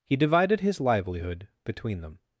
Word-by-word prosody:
He 140 - +1
divided 170 +9 +4
his 195 -4 -1
livelihood 90 -6 -2 0.2
between 110 -4 -7
them. 80 +2 -16
115 Hz, 150 wpm, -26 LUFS, -, 0.2 s, divided